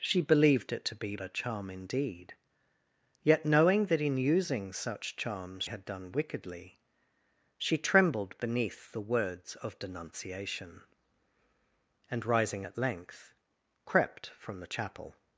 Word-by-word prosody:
She 185 - +3
believed 150 -6 +6
it - - -4
to 110 - -1
be 105 -2 -6
a 95 - -6
charm 105 -2 -4
indeed, 95 0 -5 0.9
yet 155 0 +5
knowing 170 +8 +6
that 165 -4 +2
in 140 -3 +1
using 135 - +1
such - - -5
charms 95 -2 -5
had 95 0 -8
done 95 -3 -9
wickedly, 90 - -6 0.8
she 160 - +1
trembled 155 - +4
beneath 120 -2 -3
the 110 - -6
words 100 -5 -2
of - - -9
denunciation, 95 0 -8 1.3
and 115 -2 -4
rising 110 -4 +2
at 95 0 -11
length, 115 -8 -5 0.5
crept - - +2
from - - -11
the - - -12
chapel. - - -7
110 Hz, 130 wpm, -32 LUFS, 95-150 Hz, 1.3 s, believed